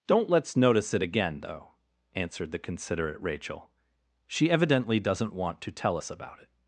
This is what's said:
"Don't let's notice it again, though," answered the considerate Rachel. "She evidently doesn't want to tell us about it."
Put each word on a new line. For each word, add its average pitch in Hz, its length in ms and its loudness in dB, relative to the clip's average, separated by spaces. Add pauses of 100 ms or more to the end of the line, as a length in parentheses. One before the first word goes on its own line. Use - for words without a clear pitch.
"Don't 202 220 4
let's 165 260 2
notice 120 380 6
it 101 80 2
again, 87 400 0
though," 82 300 -12 (440)
answered 87 360 -6
the - 80 -8
considerate 82 640 -6
Rachel. 78 480 -8 (580)
"She 156 220 0
evidently 135 500 4
doesn't 104 340 -2
want 90 280 -6
to - 100 -10
tell 95 260 -2
us 78 160 -8
about 85 300 -14
it." - 80 -20 (180)